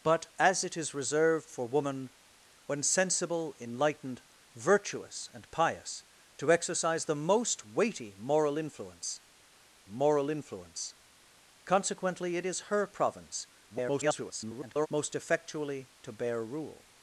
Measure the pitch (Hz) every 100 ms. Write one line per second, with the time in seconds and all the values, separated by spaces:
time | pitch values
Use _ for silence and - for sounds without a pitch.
0 | 156 160 - - 170 180 147 170 143 143
1 | 123 151 160 160 - - 120 143 143 135
2 | 131 - - - - - - 143 139 185
3 | 185 - 170 170 160 - 117 120 151 -
4 | 131 123 - - - 117 127 196 - 123
5 | - - - 120 - - 160 92 - -
6 | - - - - 143 170 - 170 170 165
7 | - 147 156 220 233 - 107 117 220 -
8 | 110 98 120 151 151 147 156 - 98 90
9 | - - - - - - - - - 110
10 | 143 147 139 151 - 98 87 - - -
11 | - - - - - - - 190 190 202
12 | 185 175 180 175 185 170 - 208 190 -
13 | 131 92 80 - - - - 110 123 143
14 | 147 - 117 - 110 113 127 147 151 151
15 | 139 147 - 165 - 156 143 139 131 -
16 | - 107 120 117 110 147 135 - - -